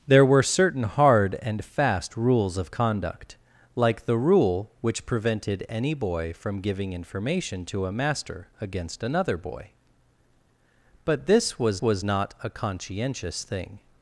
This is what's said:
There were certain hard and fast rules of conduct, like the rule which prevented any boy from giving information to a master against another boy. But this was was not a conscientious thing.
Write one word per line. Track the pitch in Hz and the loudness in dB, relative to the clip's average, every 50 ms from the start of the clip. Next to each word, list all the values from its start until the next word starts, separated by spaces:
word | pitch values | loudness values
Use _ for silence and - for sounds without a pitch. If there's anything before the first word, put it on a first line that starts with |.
| _ | _
There | - 135 135 139 | 8 8 8 8
were | 131 139 135 123 | 8 6 4 4
certain | - - - 185 180 - 131 117 | 2 2 2 2 2 2 -2 -4
hard | 98 - 143 147 143 123 107 98 95 98 - | -2 2 6 6 8 8 6 4 2 -2 -4
and | - 110 107 104 - | -4 -6 -6 -6 -8
fast | - - - 147 127 101 90 - - - | -6 -2 0 2 2 2 0 -4 -6 -6
rules | 113 113 123 127 117 101 95 85 | 0 2 2 4 4 2 0 -2
of | 98 87 - | -4 -6 -6
conduct, | - - 120 113 107 101 90 80 - - - - - _ _ _ _ _ _ _ _ | -4 -2 -2 0 0 -2 -4 -6 -8 -10 -18 -20 -20 _ _ _ _ _ _ _ _
like | 123 120 117 113 - - | 2 2 2 2 0 -2
the | - 117 | -2 0
rule | 113 123 165 196 190 131 95 90 92 104 - _ _ | 0 4 4 4 4 4 4 0 -2 -6 -8 _ _
which | - 117 113 - - | -2 -2 -2 -2 -4
prevented | - 123 113 104 117 110 104 - 107 101 95 101 - | -4 -4 0 0 0 -2 0 -2 -4 -4 -4 -6 -8
any | 117 110 120 147 160 | -6 -4 -2 -4 -2
boy | 139 120 92 85 82 82 82 85 | -2 -4 -4 -2 -4 -4 -6 -8
from | - - 107 101 101 | -8 -8 -6 -6 -4
giving | 92 104 98 95 98 95 92 | -4 -4 -4 -2 -4 -6 -6
information | 87 87 - - 98 104 131 175 190 - - 104 92 90 | -8 -10 -8 -8 -6 -4 -2 -4 -4 -4 -6 -8 -8 -8
to | - - 98 95 | -6 -4 -4 -4
a | 92 | -2
master | 98 117 139 151 147 - - - 85 87 87 _ _ _ | -2 -2 -2 -2 -2 -4 -8 -10 -12 -14 -14 _ _ _
against | 107 95 92 92 85 82 - - 113 | -10 -6 -6 -6 -6 -8 -10 -8 -6
another | 117 151 180 185 143 101 | -2 -2 -2 0 -2 -4
boy. | 85 87 87 58 64 - - _ _ _ _ _ _ _ _ _ _ _ _ _ _ _ _ _ _ _ _ _ _ _ _ _ - _ | -4 -6 -10 -10 -10 -14 -18 _ _ _ _ _ _ _ _ _ _ _ _ _ _ _ _ _ _ _ _ _ _ _ _ _ -6 _
But | - 156 131 135 | -2 -2 -2 2
this | - 202 233 233 - - | 4 4 4 4 0 -4
was | - 120 110 98 92 | 0 0 0 0 2
was | - 113 107 92 95 | 2 0 0 2 0
not | 101 101 98 101 - - _ - | 0 0 0 -2 -4 -8 _ -10
a | 110 | -10
conscientious | _ - - 107 95 92 - - 95 98 117 135 127 - - 85 - - - | _ -6 -6 -4 -4 -6 -8 -8 -6 -4 -4 -4 -6 -6 -8 -8 -8 -8 -8
thing. | - 107 92 87 - 101 104 _ _ _ _ | -8 -8 -8 -8 -10 -16 -20 _ _ _ _